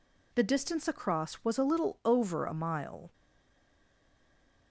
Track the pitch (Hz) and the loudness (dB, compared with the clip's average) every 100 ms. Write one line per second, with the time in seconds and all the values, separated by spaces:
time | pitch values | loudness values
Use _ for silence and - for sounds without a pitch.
0 | _ _ _ - 196 269 - 330 - - | _ _ _ 2 4 2 0 -4 -4 -4
1 | - 160 160 - 226 226 269 330 311 - | -2 0 -2 -4 -2 0 2 2 0 0
2 | 226 247 208 160 139 160 165 156 - - | 2 2 2 -2 -2 -2 -2 -4 -6 -12
3 | 170 _ _ _ _ _ _ _ _ _ | -16 _ _ _ _ _ _ _ _ _
4 | _ _ _ _ _ _ _ | _ _ _ _ _ _ _